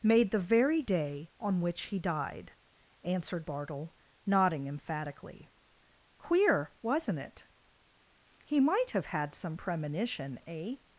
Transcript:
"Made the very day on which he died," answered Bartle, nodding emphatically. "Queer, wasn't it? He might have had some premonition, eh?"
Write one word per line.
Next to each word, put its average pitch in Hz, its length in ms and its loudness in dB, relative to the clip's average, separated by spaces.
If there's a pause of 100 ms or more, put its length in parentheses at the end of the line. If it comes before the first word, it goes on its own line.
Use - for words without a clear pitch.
"Made 226 280 6
the 214 80 2
very 240 420 4
day 156 480 -2 (120)
on 196 200 0
which 170 220 -2
he 196 160 -4
died," 165 540 -4 (500)
answered 175 460 -4
Bartle, 147 480 -6 (320)
nodding 185 400 4
emphatically. 147 840 -8 (680)
"Queer, 339 540 2 (100)
wasn't 226 360 -2
it? - 280 -12 (1000)
He 294 160 2
might 381 320 4
have 180 140 0
had 147 280 -4
some 165 240 -6
premonition, 151 880 -4
eh?" 170 280 -8 (240)